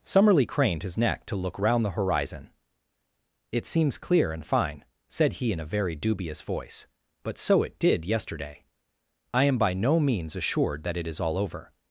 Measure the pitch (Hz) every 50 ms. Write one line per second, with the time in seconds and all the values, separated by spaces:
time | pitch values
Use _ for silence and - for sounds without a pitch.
0 | _ - - 190 208 214 196 156 123 - - - 139 104 85 80 85 95 87 113
1 | 117 104 78 - _ - 110 95 90 90 - - 98 110 120 120 113 101 85 107
2 | 98 92 85 76 73 69 - 71 67 - _ _ _ _ _ _ _ _ _ _
3 | _ _ _ _ _ _ _ _ _ _ - 120 - - - 165 160 147 - -
4 | - - 180 175 117 80 80 80 - - 135 127 92 76 76 73 _ _ _ _
5 | _ _ - - 156 135 92 - 131 117 95 82 78 76 101 104 101 90 82 78
6 | - 110 110 92 92 80 76 - - - 95 78 64 - - - - _ _ _
7 | _ _ _ _ _ 113 107 - - - 202 160 92 73 - _ - 175 127 85
8 | 80 90 110 113 - - 85 73 73 73 73 - _ _ _ _ _ _ _ _
9 | _ _ _ _ _ _ - 127 139 143 131 113 113 95 90 92 101 127 156 170
10 | 151 139 120 92 82 80 - 92 - - - 156 135 85 73 76 76 87 82 87
11 | 82 82 80 - 90 82 80 92 101 87 - 80 - - _ _ _ _